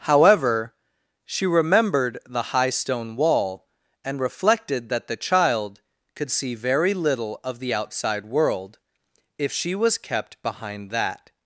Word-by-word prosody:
However, 135 - +6 0.5
she 190 - -2
remembered 170 - +3
the 125 0 -3
high 130 0 +3
stone 115 -4 -2
wall 115 -10 +1 0.4
and 135 0 -5
reflected 135 - 0
that 120 -1 -2
the - - -4
child 115 - +1 0.3
could 150 -3 -5
see 125 -3 -1
very 135 - +1
little 135 - -2
of 130 -2 -6
the 125 -1 -2
outside 105 0 -3
world 110 -6 -1 0.6
if 140 -1 -2
she 175 +2 -2
was 230 +2 +2
kept - - -6
behind 105 -2 -7
that. 115 +2 -3
130 Hz, 135 wpm, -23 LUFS, 115-160 Hz, 0.6 s, However